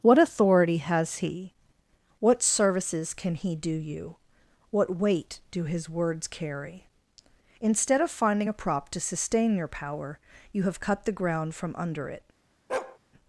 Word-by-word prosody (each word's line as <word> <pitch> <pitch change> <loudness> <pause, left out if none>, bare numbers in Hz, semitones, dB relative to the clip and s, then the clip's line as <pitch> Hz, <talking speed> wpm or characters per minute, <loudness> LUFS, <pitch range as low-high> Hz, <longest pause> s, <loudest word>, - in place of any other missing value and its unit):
What 235 +3 +9
authority 190 - +6
has 165 +1 0
he? 180 +1 -6 0.7
What 240 +2 +5
services 185 -7 +3
can 180 -4 -4
he 175 +1 -4
do 160 +1 -5
you? 155 -2 -6 0.6
What 200 -4 +1
weight 195 -4 0
do 175 -2 -4
his 165 0 -4
words 165 0 -2
carry? 160 +3 -9 0.8
Instead 225 +6 +3
of 340 - +2
finding 210 -4 +1
a 215 - -1
prop 140 -8 -3
to 180 - -5
sustain 225 +6 +1
your 165 -5 -2
power, 145 0 -9 0.3
you 200 -2 -1
have 190 -3 -2
cut 200 0 -2
the - - +2
ground 160 -5 -2
from 175 -4 -7
under 160 -4 -5
it. - - -12
180 Hz, 150 wpm, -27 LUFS, 160-205 Hz, 0.8 s, What